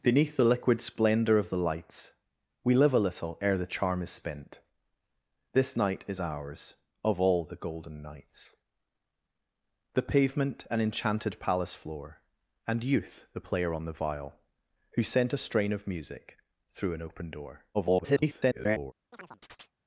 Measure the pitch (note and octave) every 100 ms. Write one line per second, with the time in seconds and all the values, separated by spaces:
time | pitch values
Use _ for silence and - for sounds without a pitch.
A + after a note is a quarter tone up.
0 | B2 B2+ D3+ - A#2 A#2+ - A2+ - -
1 | A2 A2 A2 G#2+ F#2+ F2+ F2 D#2+ - -
2 | - _ _ _ _ _ B2 B2 C#3+ B2+
3 | G2 - E2+ D#2+ G2+ G2 F2+ - F#2 F2+
4 | F2 - E2 D2 C#2+ - _ _ _ _
5 | _ _ _ _ _ C3 B2+ A#2 G2+ F#2+
6 | - F#2+ F2 D2 C#2+ D2 - - _ _
7 | A2 F2+ F#2 F2 D#2+ - F2 D#2+ D#2+ D2+
8 | D2+ D2 _ - - _ _ _ _ _
9 | _ _ _ _ _ _ _ _ _ -
10 | - C#3+ C3+ D3 C#3 - - A2+ A2 -
11 | A2 G#2 G#2+ - - F#2 F2 - D#2 D#2
12 | C#2+ - _ _ _ _ - A#2 B2 C#3
13 | - - - - - F#2 F2 D#2+ E2 D#2
14 | D2+ D2 C#2+ - _ _ _ _ _ -
15 | A2 C3 B2 C#3 - A2 G#2 G#2 - F2
16 | D2 C#2 - _ _ _ _ - F#2+ D#2+
17 | E2 - E2+ D#2 C#2+ D2 _ G#2+ F2+ F#2
18 | F#2 C#3 D3 - B2+ - G#2+ G#2+ C3+ _
19 | _ A#3 F3 G#2 - - - _